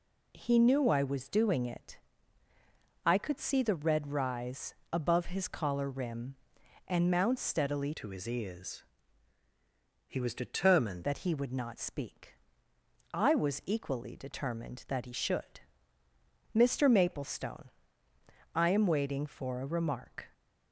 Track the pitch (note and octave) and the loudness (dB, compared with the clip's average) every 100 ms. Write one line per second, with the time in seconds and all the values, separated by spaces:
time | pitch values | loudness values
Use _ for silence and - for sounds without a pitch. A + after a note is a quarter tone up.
0 | _ _ _ - - A#3+ A#3 C#4 C4 C#3+ | _ _ _ -12 4 6 6 4 4 2
1 | C#3 C3+ - G#3 A3+ C#3 B2 - - - | 2 -2 0 0 2 2 -2 -6 -14 -20
2 | _ _ _ _ _ _ _ _ _ _ | _ _ _ _ _ _ _ _ _ _
3 | - F3 - C#4+ - C4+ A#3 E3 D#3 D#3 | 0 2 0 -6 -2 0 0 0 0 0
4 | D3 C#3+ C3 B2 B2 C3+ - - _ E3+ | 0 -2 -2 -4 -6 -8 -14 -18 _ -2
5 | D3+ E3+ E3+ F#3+ - - D3+ C#3 C#3 C3 | 2 2 2 -4 -4 -4 -2 0 -4 -4
6 | A#2+ A#2 B2 - _ _ _ - - F3 | -6 -6 -8 -12 _ _ _ -20 -2 2
7 | F3 F3 G#3 B3+ - - C#3 C#3+ C#3 D#3 | 2 4 2 0 -2 -2 0 0 -2 -4
8 | G#2+ F#2+ G#2 B2 G2+ F2 F2+ - _ _ | -6 -6 -4 -2 -4 -6 -12 -14 _ _
9 | _ _ _ _ _ _ _ _ _ _ | _ _ _ _ _ _ _ _ _ _
10 | _ C3 B2 - A#2+ - F#3+ F3+ A2 F2+ | _ -4 -4 -4 -6 2 4 6 4 -4
11 | A2 C#3 F3+ D3 C#3 C3 A#2 A2+ - - | -4 -2 -2 -2 -2 -4 -6 -8 -10 -8
12 | A#2 _ - _ _ _ _ _ _ _ | -8 _ -20 _ _ _ _ _ _ _
13 | _ E3 A3+ D#4 D3 C#3 - A3 - B2 | _ 0 2 4 2 -2 -2 -4 -2 -6
14 | A2+ - C#3+ - C3 A2+ A#2+ B2 - C3 | -6 -10 -12 -4 -4 -4 -8 -12 -4 -6
15 | B2 B2 - F3+ - - - _ _ _ | -4 -6 -2 -2 -4 -20 -20 _ _ _
16 | _ _ _ _ _ A3 B3 - C#4+ A3 | _ _ _ _ _ 4 4 6 6 6
17 | F3+ - C#3+ - B2 - - _ _ _ | 4 0 -8 -8 -8 -8 -16 _ _ _
18 | _ _ - - - E3 E3+ G#3 G3+ D3+ | _ _ -20 -20 -8 0 2 4 4 2
19 | C#3 C#3 D3 - C3 B2+ C#3 E3+ E3 B2 | 0 -2 -4 -6 -6 -4 -2 -2 0 -2
20 | - - - _ _ _ _ | -8 -16 -16 _ _ _ _